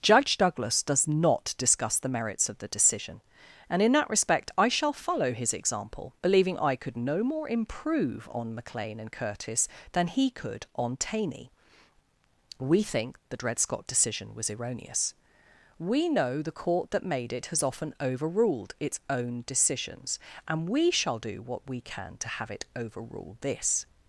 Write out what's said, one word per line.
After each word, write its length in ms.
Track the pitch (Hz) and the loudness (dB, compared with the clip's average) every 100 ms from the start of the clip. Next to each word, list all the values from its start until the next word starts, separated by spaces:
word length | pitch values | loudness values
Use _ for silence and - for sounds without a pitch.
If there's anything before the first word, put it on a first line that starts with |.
Judge 380 | - 226 285 - | 8 6 6 2
Douglas 440 | 185 - 113 - | 2 2 0 0
does 240 | - 135 - | 2 2 4
not 480 | 151 165 120 - - | 4 4 4 0 0
discuss 420 | 123 - 110 - | 2 2 0 -2
the 80 | - | -2
merits 400 | 123 110 - - | -2 -4 -2 -2
of 120 | - | -2
the 80 | 104 | -8
decision, 520 | 104 - 104 - - _ - - - - | 2 2 2 -8 -14 _ -20 -20 -20 -2
and 140 | 175 | 4
in 100 | 220 | 6
that 160 | 285 - | 6 4
respect 420 | 214 - 165 - - | 0 4 2 2 2
I 140 | 220 | 4
shall 240 | - 302 | 4 0
follow 400 | 285 - 339 135 | -2 -2 0 0
his 180 | 117 117 | 0 -2
example, 600 | 98 - 107 110 - 110 _ | -2 -2 -4 -6 -10 -12 _
believing 360 | 180 190 185 180 | 6 6 6 2
I 160 | 147 | 0
could 220 | 131 - 120 | 0 -4 -4
no 260 | 123 165 | -2 0
more 240 | 247 311 311 | 0 -2 -2
improve 800 | 233 220 - 302 320 147 107 - | -2 -2 -4 -2 0 0 -2 -8
on 220 | 120 117 | -8 -6
McLean 440 | 113 - 120 107 107 | -8 -8 -6 -6 -8
and 140 | 110 | -10
Curtis 560 | - 110 104 - 113 - - - | -6 -6 -6 -4 -2 -2 -6 -2
than 160 | 175 175 | 0 2
he 220 | - 269 | 2 2
could 360 | - - 107 - - | 0 -8 -8 -8 -4
on 200 | 120 127 | -2 -2
Taney... 560 | - 220 190 - 131 _ _ - _ _ _ _ _ _ _ - | -2 -2 -2 -4 -16 _ _ -20 _ _ _ _ _ _ _ -8
We 240 | 131 185 | 2 2
think 340 | 208 120 117 - _ | 4 -2 -4 -10 _
the 80 | 123 | -6
Dred 200 | 123 117 | -4 -2
Scott 280 | - 113 - | -2 -2 -2
decision 480 | 123 120 - 104 | 0 0 -2 -10
was 160 | 107 113 | -6 -6
erroneous. 640 | 107 120 123 - - - - _ _ _ _ _ _ | -4 -6 -6 -6 -4 -4 -6 _ _ _ _ _ _
We 320 | 170 262 349 | 0 2 4
know 320 | 254 127 139 | 2 2 0
the 100 | 156 | -4
court 380 | - - 175 - | -4 0 0 2
that 160 | 196 190 | -2 0
made 260 | 139 117 | -4 -2
it 140 | 123 - | -6 -2
has 160 | 165 | 0
often 320 | 135 - 156 - | 0 -2 -8 -4
overruled 720 | 131 127 156 185 226 131 95 - | -2 -2 0 2 2 2 -6 -6
its 220 | 147 - - | -6 -6 -2
own 360 | 131 120 120 120 | -2 -2 -6 -4
decisions, 720 | 131 - 131 - - - - - - - | 2 2 0 -6 -10 -8 -8 -10 -16 -4
and 220 | 160 165 | -2 0
we 220 | 269 339 | 4 4
shall 280 | - - 113 | 4 0 -2
do 240 | 117 104 | -4 -8
what 280 | 120 123 - | -6 -8 -6
we 100 | 127 | -8
can 380 | - - 92 107 | -8 -10 -10 -8
to 80 | - | -8
have 220 | - 110 | -6 -6
it 160 | 101 - 123 | -8 -8 -8
overrule 600 | 113 - 117 - - 110 | -8 -8 -10 -10 -12 -6
this. 460 | 139 - - - - _ | -4 -2 0 -2 -4 _